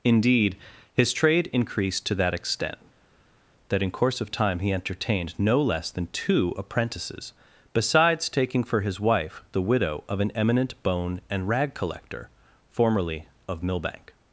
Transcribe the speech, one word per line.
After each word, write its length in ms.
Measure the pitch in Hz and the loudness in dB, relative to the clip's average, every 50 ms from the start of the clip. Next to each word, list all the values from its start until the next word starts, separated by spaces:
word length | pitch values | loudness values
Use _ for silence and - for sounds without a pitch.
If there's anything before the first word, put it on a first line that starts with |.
| _ | _
Indeed 540 | 123 117 113 107 123 127 120 107 98 87 - - - - - - _ _ | 4 4 6 6 4 4 4 4 2 0 -4 -16 -20 -20 -20 -20 _ _
his 200 | - 123 - - | 0 2 2 2
trade 340 | - - 156 160 175 165 - - | 2 2 4 4 2 0 0 0
increased 520 | 123 117 - - - 98 95 92 - - | 0 0 0 0 0 0 0 -2 -4 -4
to 80 | - 101 | -4 0
that 180 | 92 92 90 87 | 0 0 0 0
extent, 440 | 87 - - - - - - - _ - - _ _ _ _ _ _ _ _ _ _ _ _ _ _ _ _ | -4 -6 -8 -6 -6 -6 -8 -8 _ -18 -20 _ _ _ _ _ _ _ _ _ _ _ _ _ _ _ _
that 140 | 101 95 98 | -2 0 0
in 80 | 92 | -2
course 300 | - - 127 127 123 - | 0 0 0 0 0 -4
of 100 | 110 101 | -6 -6
time 280 | - - 110 101 90 87 | -2 0 0 0 0 -2
he 140 | 98 98 95 | -2 -2 -2
entertained 640 | 92 - - 92 - - - 107 92 87 85 - | -2 -4 -6 -8 -6 -2 -2 0 0 -2 -4 -2
no 240 | - 98 107 120 143 | 0 2 2 4 2
less 300 | 151 117 82 80 - - | 2 2 0 -2 -4 -6
than 160 | - 92 87 | -6 -6 -6
two 460 | 82 - - - - 196 147 95 87 - | -6 -6 -6 -2 0 2 2 2 0 -2
apprentices, 760 | - 95 - - 120 117 117 - 87 - - - - - - _ _ - _ _ _ _ _ _ | -6 -8 -4 -2 -2 -2 -2 -6 -10 -10 -12 -12 -14 -14 -16 _ _ -20 _ _ _ _ _ _
besides 540 | 113 113 - - 160 160 170 165 160 - | 0 0 4 4 4 6 4 2 0 -4
taking 360 | - - 139 131 127 - 127 120 | -4 0 0 0 2 0 -2 0
for 180 | - - 107 | 2 0 0
his 180 | 98 101 92 98 | 0 -2 -4 0
wife 440 | 104 113 117 92 78 - - - - _ | 2 2 2 2 0 -4 -10 -16 -20 _
the 100 | - 95 | -2 -2
widow 420 | 92 98 127 127 101 78 76 - - - | 2 2 2 2 2 0 -2 -6 -6 -6
of 100 | 101 95 | -2 0
an 120 | 101 104 | 0 -2
eminent 500 | - 117 110 113 120 127 131 127 - _ _ | 0 0 2 2 2 2 0 -2 -6 _ _
bone 380 | 98 90 90 87 87 90 90 - - | 0 0 0 -2 -2 -4 -6 -6 -6
and 180 | 98 98 92 | -4 -4 -2
rag 260 | 98 117 127 147 139 - | -2 0 -2 -2 -4 -4
collector, 560 | - 101 85 76 - - - - 58 - - _ _ _ _ _ _ _ _ | -6 -6 -4 -6 -8 -12 -12 -12 -12 -12 -16 _ _ _ _ _ _ _ _
formerly 580 | _ - 117 113 110 101 90 85 80 78 80 - _ _ _ | _ 2 2 4 4 2 0 -2 -4 -6 -10 -16 _ _ _
of 140 | - 92 82 | -8 -6 -4
Millbank. 540 | 85 92 92 90 78 - - - _ - _ _ _ _ | -2 -2 -2 -2 -4 -6 -8 -8 _ -20 _ _ _ _